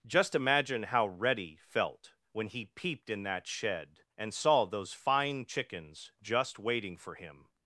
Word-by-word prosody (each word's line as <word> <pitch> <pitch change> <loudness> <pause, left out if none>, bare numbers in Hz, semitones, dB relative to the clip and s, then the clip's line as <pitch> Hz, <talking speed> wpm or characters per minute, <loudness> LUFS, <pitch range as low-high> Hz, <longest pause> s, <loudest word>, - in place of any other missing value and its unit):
Just 190 - +4
imagine 135 -3 +4
how 120 -1 +3
Reddy 95 -4 0
felt - - -3 0.2
when 110 0 -4
he 120 +1 -7
peeped 155 - -6
in 110 -3 -4
that 95 -2 -3
shed - - -4 0.2
and 110 0 -6
saw 155 0 +6
those 100 -3 -6
fine 140 -1 +1
chickens 80 -7 -7
just - - +1
waiting 115 -7 -2
for - - -12
him. - - -17
115 Hz, 155 wpm, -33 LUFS, 95-135 Hz, 0.2 s, saw